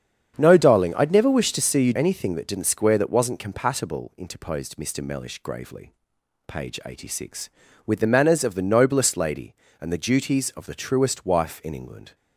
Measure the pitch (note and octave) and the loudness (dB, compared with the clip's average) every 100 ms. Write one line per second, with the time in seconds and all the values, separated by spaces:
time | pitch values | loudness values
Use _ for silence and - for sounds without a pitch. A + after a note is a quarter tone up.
0 | _ _ _ - D#3 F3+ D3+ G#2+ F2+ E2+ | _ _ _ 4 8 8 8 6 4 0
1 | D3 G3+ C4 C4 - - - C#3+ B2+ A2+ | 4 4 4 2 0 -2 0 2 2 2
2 | E3 F#3 G2 E2 - G2 E2+ - G#2+ G#2+ | 0 -2 -4 -4 -6 -6 -4 0 2 4
3 | G2+ A2+ B2 A2+ G2+ - B2 C3+ F#2+ C#2+ | 2 0 0 -6 -10 -4 -4 -4 -6 -8
4 | A#1+ - F2 - - D2+ C2+ - D2+ - | -10 -14 -16 -14 -8 -8 -8 -10 -10 -8
5 | C#2 C#2 B1 - - A#1+ B1 G1+ - _ | -8 -8 -10 -12 -10 -10 -12 -16 -20 _
6 | _ _ _ _ - D#2+ C2 - - B1 | _ _ _ _ -12 -10 -8 -10 -14 -16
7 | - - - - - _ _ _ - G#2+ | -12 -12 -10 -14 -16 _ _ _ -6 0
8 | A2 B2+ D3+ E3 B2 F#2 F#2 A2+ C3 C3+ | 4 4 4 2 0 -2 2 4 4 2
9 | B2 - D#2+ C2+ A#1+ _ _ _ E2 E2+ | 0 -2 -4 -4 -12 _ _ _ -6 -6
10 | G#2+ C3 - C3+ B2+ - - - - C3 | 0 0 2 -2 -2 -10 -14 -12 -4 0
11 | C3 - F2+ E2+ D#2+ - D#2+ C#2 B1 G#1+ | 0 -2 0 0 0 -8 -10 -10 -12 -18
12 | G#1+ _ _ | -20 _ _